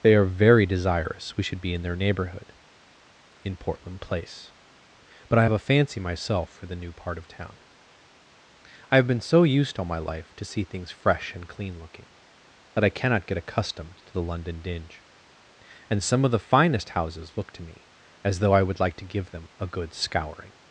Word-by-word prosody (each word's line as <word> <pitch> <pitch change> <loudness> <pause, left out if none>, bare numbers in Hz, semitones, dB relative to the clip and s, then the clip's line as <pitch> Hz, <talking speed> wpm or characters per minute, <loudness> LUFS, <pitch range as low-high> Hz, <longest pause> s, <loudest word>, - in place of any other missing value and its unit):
They 110 -1 +9
are 105 -1 +7
very 105 +4 +7
desirous 90 -3 -2
we - - 0
should 95 - -5
be 90 -1 -3
in 85 0 -5
their 85 0 -4
neighborhood, 95 +1 -2 0.9
in 95 -1 -6
Portland 90 +1 -9
Place, 90 -4 -8 0.8
but 115 - +6
I 115 - +7
have 115 - +5
a 110 - +2
fancy 140 +1 +2
myself 90 -2 -3
for - - -17
the 90 0 -9
new 85 -1 -11
part 85 -1 -9
of 80 - -17
town. - - -16 1.3
I 135 - +8
have 130 -2 +7
been 125 -3 +1
so 165 +8 +6
used 140 - +3
all 95 - -2
my 85 -1 -4
life 80 0 -8
to - - -10
see 105 - -4
things 90 -2 -11
fresh - - 0
and 90 -1 -13
clean 90 0 -10
looking, 80 - -19 0.7
that - - +3
I - - +7
cannot - - 0
get - - -3
accustomed 85 +2 -5
to - - -24
the 90 - -3
London 85 -1 -8
dinge, 85 -3 -10 0.9
and 100 -3 0
some 125 +7 +3
of 135 - +4
the 115 - +3
finest 130 - +4
houses 80 -1 -5
look - - -6
to 90 - -15
me 80 - -19 0.4
as 100 -3 0
though 100 -2 +4
I 100 0 +7
would 95 0 -3
like 90 -3 0
to - - -13
give 95 0 -6
them 85 0 -14
a 105 - -5
good 90 -3 -8
scouring. - - -4
95 Hz, 200 wpm, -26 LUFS, 85-105 Hz, 1.3 s, They